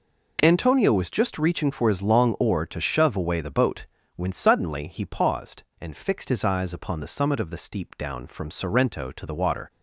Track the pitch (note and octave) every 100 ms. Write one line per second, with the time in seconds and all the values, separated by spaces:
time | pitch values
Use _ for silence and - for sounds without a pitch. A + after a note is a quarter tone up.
0 | _ _ _ - D#3+ E3+ B3+ C4+ F#3 G#2
1 | F2 - B3+ - D#3 F3 D3 - A#2 F#2
2 | G2+ A2+ A#2+ - A#2 E2 E2 - - -
3 | D#3 G2 F2 E2+ D2 F2+ A2+ - - _
4 | _ - F2+ - G#3+ A3+ F2 D2 D#2 -
5 | G2 - E3+ B1+ - - _ _ E3 C#3+
6 | - F#3+ - A#2+ G#2 F#2+ F#2 F2 - E2
7 | D2 - C#3+ C3+ E2+ E2 - G#2 E2+ -
8 | C#2+ B1+ C2 - D#2 - F#2 A2 C3 -
9 | C2 - D2+ D#2 F2+ A#1 - _